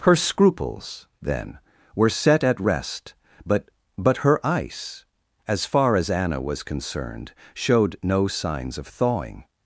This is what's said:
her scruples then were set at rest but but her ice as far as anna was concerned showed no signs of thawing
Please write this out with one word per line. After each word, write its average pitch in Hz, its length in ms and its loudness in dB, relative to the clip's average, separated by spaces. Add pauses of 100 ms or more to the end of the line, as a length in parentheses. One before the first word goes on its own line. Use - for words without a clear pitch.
her 180 140 6
scruples - 880 0 (160)
then 58 380 -4 (360)
were 110 140 4
set 151 340 4
at 127 160 2
rest 95 540 -4 (320)
but - 240 0 (300)
but 127 260 0
her 143 200 4
ice - 600 -6 (420)
as 104 180 -2
far 135 300 2
as 90 140 0
anna 87 320 0
was 69 220 -6
concerned 64 720 -8 (200)
showed 113 480 2
no 95 260 2
signs 71 520 -6
of 71 80 -12
thawing 73 560 -4 (220)